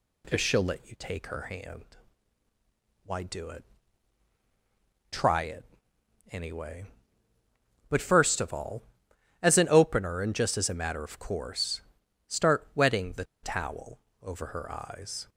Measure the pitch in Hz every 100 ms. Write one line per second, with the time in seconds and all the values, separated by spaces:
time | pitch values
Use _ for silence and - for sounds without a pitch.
0 | _ _ - 123 - 110 92 - - -
1 | - - - - - 92 87 87 - -
2 | _ _ _ _ _ _ _ _ _ _
3 | - 92 90 92 82 82 - _ _ _
4 | _ _ _ _ _ _ _ _ _ _
5 | _ - 104 82 80 80 - _ _ _
6 | _ _ _ 92 82 82 78 85 98 -
7 | _ _ _ _ _ _ _ _ _ 143
8 | - 180 151 - 90 71 - 110 - _
9 | _ _ _ _ 175 175 170 156 160 117
10 | 92 87 104 107 113 - 98 85 82 80
11 | 76 - - 90 62 - - - - _
12 | _ _ _ - 165 147 - 143 139 110
13 | 90 82 90 _ - - 76 - - -
14 | _ _ 95 87 80 85 - 78 - 85
15 | 101 - -